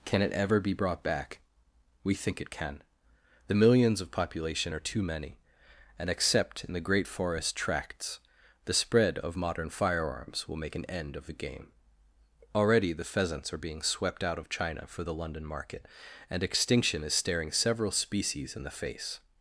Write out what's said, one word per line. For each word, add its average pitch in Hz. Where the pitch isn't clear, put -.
Can 101
it 101
ever 101
be 98
brought 90
back? 78
We 98
think -
it -
can. 73
The 98
millions 113
of 87
population 82
are 78
too -
many; 80
and 87
except -
in 90
the 87
great 95
forest 85
tracts, -
the -
spread 104
of 85
modern 85
firearms 80
will 78
make 78
an 85
end 76
of -
the 78
game. -
Already 104
the 80
pheasants 82
are 82
being 78
swept -
out 82
of 80
China 80
for -
the 82
London 78
market, 76
and 92
extinction 95
is 76
staring 82
several 113
species -
in 67
the 67
face. -